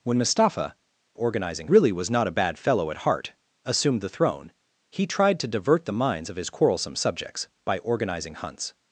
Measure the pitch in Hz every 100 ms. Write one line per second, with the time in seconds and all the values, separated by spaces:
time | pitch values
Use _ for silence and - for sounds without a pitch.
0 | 123 123 117 - 220 - 73 - _ _
1 | _ - 117 110 90 82 80 202 143 90
2 | 90 120 101 85 90 80 - 117 78 78
3 | 151 85 - _ _ _ 127 120 147 117
4 | 95 - 160 71 - _ _ _ _ -
5 | 190 - 196 185 123 107 95 165 139 104
6 | 131 85 82 90 85 - 147 90 - -
7 | 113 87 - - - _ - 95 113 117
8 | 104 85 78 78 80 - - _ _